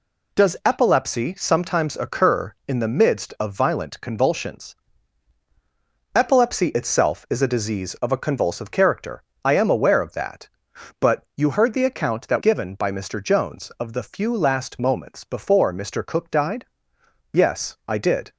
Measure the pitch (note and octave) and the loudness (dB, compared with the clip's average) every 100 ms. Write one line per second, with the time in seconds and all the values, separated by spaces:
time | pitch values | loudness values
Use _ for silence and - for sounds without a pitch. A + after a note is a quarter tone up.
0 | _ _ _ - G3 G3 A3+ B3+ A#3+ D3+ | _ _ _ 2 2 2 -2 2 4 4
1 | - A#2+ B2+ F#3+ - E3+ F3 F3 D#3 - | 2 -4 -4 -6 0 0 2 -2 -2 -4
2 | A#2+ - F3+ F#2+ F2+ _ - B2+ A2+ C3+ | -8 2 2 2 -4 _ -6 -2 -2 2
3 | G#3 G#2 - - G#2+ G2 C3+ C#3+ D#2 - | 2 2 -6 -6 -6 0 0 0 -6 -10
4 | - G#2+ C3+ D#3 F2+ C2 - - _ _ | -10 0 0 0 -8 -12 -20 -20 _ _
5 | _ _ _ _ _ _ _ _ _ _ | _ _ _ _ _ _ _ _ _ _
6 | _ G#3+ B3+ C4 A#3+ - F3 A#2+ - - | _ 0 4 4 4 2 0 0 0 2
7 | A2 A#2+ _ B2 B2+ A#2+ G#2+ G#2 F#2 - | 2 0 _ -2 0 0 -2 -4 -4 -6
8 | A#2+ C3 - B2+ G2 - G#2 - F#3+ B2 | -4 -2 -2 0 0 -2 -6 2 2 2
9 | - B1 _ _ C3+ D3+ G#3 A#2+ C#3+ D#3 | -8 -14 _ _ 0 2 2 2 2 2
10 | E2 - A1+ - - _ _ - - _ | 0 -6 -8 -10 -20 _ _ -20 -20 _
11 | B2+ A2+ _ - D3 E3 A#3 A#3 B3+ - | 0 0 _ -2 0 2 2 2 -2 -2
12 | C#3 A2+ - A#2+ G#3+ E3+ F#2 G2 G2+ G2 | -4 -4 -2 2 2 0 -4 -4 -4 -2
13 | F#2+ G#2+ - G3 F2+ - - - A#2+ A#2 | -6 -8 0 0 0 -8 -18 -10 -8 -8
14 | - - A3 A#3+ D3 C3 - - B2+ A2 | -10 -6 -4 0 0 0 -6 -2 0 -2
15 | - - - A#2+ - G3 A2 F2+ G2+ A#2 | -6 -18 -10 -8 2 2 2 -2 -6 -6
16 | - E3 _ D3+ D3 A#3+ - _ _ _ | -2 -4 _ -2 0 -6 -12 _ _ _
17 | _ _ _ E3 C#3+ - - - - A2 | _ _ _ 2 2 0 -10 -12 -6 -2
18 | F3+ A2 - | 0 -2 -4